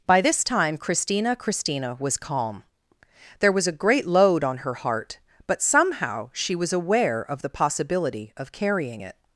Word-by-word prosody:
By 185 0 +7
this 305 +9 +3
time 165 -11 +1
Christina 200 +9 0
Christina 140 - -3
was 140 -2 0
calm. 110 -4 -5 0.8
There 200 -1 +6
was 195 -1 +1
a 180 - -1
great 220 - +2
load 180 -4 +5
on 130 -1 -3
her 130 -2 -6
heart, - - -5 0.3
but - - -2
somehow 325 +5 +2
she 185 - -2
was 175 0 -3
aware 180 - +1
of 145 +3 -8
the 140 - -6
possibility 150 -8 -2
of 135 0 -11
carrying 165 - -3
it. 95 -1 -14
175 Hz, 165 wpm, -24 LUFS, 135-200 Hz, 0.8 s, By